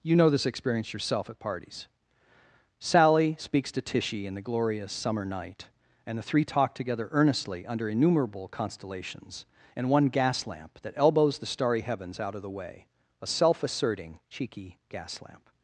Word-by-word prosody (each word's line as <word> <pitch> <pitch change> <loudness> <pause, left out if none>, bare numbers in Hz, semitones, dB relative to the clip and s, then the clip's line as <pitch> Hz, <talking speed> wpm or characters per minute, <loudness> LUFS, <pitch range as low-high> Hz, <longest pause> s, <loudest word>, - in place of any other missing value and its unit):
You 165 +1 +3
know 165 -2 +8
this 140 -1 +2
experience 115 -2 -2
yourself - - -2
at - - -14
parties? - - -8 0.9
Sally 160 -2 +6
speaks 145 -3 -1
to 130 - -2
Tishy 115 -5 -2
in 95 - -8
the 100 - -8
glorious 110 -3 -2
summer 105 +1 -3
night, 95 -2 -9 0.4
and 115 - -5
the 115 - -7
three 150 -1 +3
talk 140 -3 +1
together 120 -3 -4
earnestly 135 - +2
under 115 -2 -4
innumerable 115 - +2
constellations, 95 -3 -9 0.3
and 125 +1 -2
one 145 0 +6
gas 130 -1 +1
lamp 80 -2 -13
that - - -9
elbows 150 0 +5
the - - -11
starry 120 -3 0
heavens 95 -6 -7
out 100 - -5
of 105 - -9
the 100 - -10
way 95 -1 -11 0.4
a - - -11
self - - +4
asserting, 80 0 -3
cheeky 95 -3 -10
gas - - -10
lamp. - - -22
115 Hz, 170 wpm, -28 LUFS, 100-140 Hz, 0.9 s, know